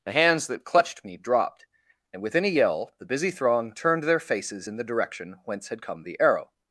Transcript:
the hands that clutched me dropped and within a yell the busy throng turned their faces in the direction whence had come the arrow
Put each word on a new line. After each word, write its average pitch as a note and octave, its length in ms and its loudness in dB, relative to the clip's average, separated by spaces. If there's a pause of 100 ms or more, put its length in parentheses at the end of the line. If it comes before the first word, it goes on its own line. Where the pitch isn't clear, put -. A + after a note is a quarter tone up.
the G2+ 100 -8
hands D#3+ 340 4
that - 180 -8
clutched - 400 2
me F#2 100 -12
dropped - 520 -2 (440)
and F#2+ 120 -10
within D#3 200 0
a G3+ 60 0
yell G#2+ 480 2
the - 80 -18
busy C#3+ 240 -2
throng A#2 420 0
turned E3 300 0
their D#3+ 180 2
faces G2+ 480 -4
in G#2+ 120 -8
the A2+ 100 -6
direction F#2+ 560 -4
whence G2+ 260 -8
had - 140 -10
come E2 220 -10
the F2 180 -8
arrow C3+ 300 2 (200)